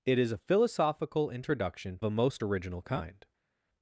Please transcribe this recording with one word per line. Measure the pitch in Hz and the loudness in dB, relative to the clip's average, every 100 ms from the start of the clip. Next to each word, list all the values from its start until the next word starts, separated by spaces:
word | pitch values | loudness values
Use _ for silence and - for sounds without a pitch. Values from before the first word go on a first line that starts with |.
It | - 127 | 2 2
is | 120 | 2
a | 110 | -2
philosophical | - 190 233 - 156 151 156 156 151 | 2 2 4 2 0 0 -4 -2 -2
introduction | 123 131 135 92 - 98 90 | -4 -4 -2 -2 -4 -10 -4
a | 110 | -2
most | 107 127 - | 2 2 2
original | 104 98 92 90 | -2 -2 -2 -10
kind. | - 131 80 - - _ _ _ _ _ | -6 -6 -6 -16 -20 _ _ _ _ _